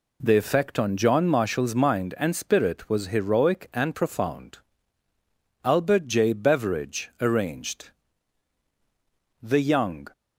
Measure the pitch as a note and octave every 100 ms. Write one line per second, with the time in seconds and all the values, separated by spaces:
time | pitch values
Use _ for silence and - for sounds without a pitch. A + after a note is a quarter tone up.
0 | _ _ A2+ G#2+ - C#3 C#3+ - G#2 G2
1 | A2+ C#3 F3+ C3+ A2 - B2+ A2+ C#3 G#2
2 | F#2 - D#3 E3+ - G3+ G2+ E2 - G#2+
3 | F#2+ A2 G2 A2 D3+ F#3+ - B2 D3 -
4 | E3+ - F2+ C2+ B1+ - _ _ _ _
5 | _ _ _ _ _ _ B2 E3 E3+ G3+
6 | C#3 A2+ A2+ G#2+ A#2+ D3+ G#2+ E2 C#2+ -
7 | - _ B2 A#2 F#2 C2+ - - - _
8 | _ _ _ _ _ _ _ _ _ _
9 | _ _ _ _ A2 C#3+ C#3 D3 G#2+ D#2
10 | C#2 _ _